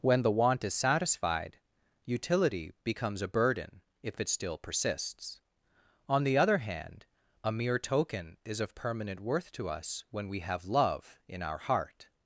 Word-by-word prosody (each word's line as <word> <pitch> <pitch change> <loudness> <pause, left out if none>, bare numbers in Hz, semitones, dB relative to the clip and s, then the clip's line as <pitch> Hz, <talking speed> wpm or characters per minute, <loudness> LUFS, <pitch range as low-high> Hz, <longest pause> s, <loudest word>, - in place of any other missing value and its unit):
When 125 0 +6
the 110 - +5
want 120 +3 +4
is 100 -3 -1
satisfied, 130 - +2 0.5
utility 120 - +1
becomes 110 -3 -2
a 100 - -1
burden 115 -2 +1 0.2
if - - -8
it - - -1
still - - 0
persists. - - -2 0.7
On 140 +1 +4
the 135 0 +4
other 210 +6 +7
hand, 110 - -8 0.4
a 110 - +1
mere 120 +2 +1
token 125 - -1
is 110 0 -5
of 110 - -3
permanent 110 -6 -5
worth 130 - -2
to - - -6
us - - -4
when 105 -1 -6
we 100 +1 -5
have 90 0 -4
love - - +1
in 90 -1 -8
our 75 -2 -4
heart. - - -2
110 Hz, 160 wpm, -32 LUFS, 95-130 Hz, 0.7 s, other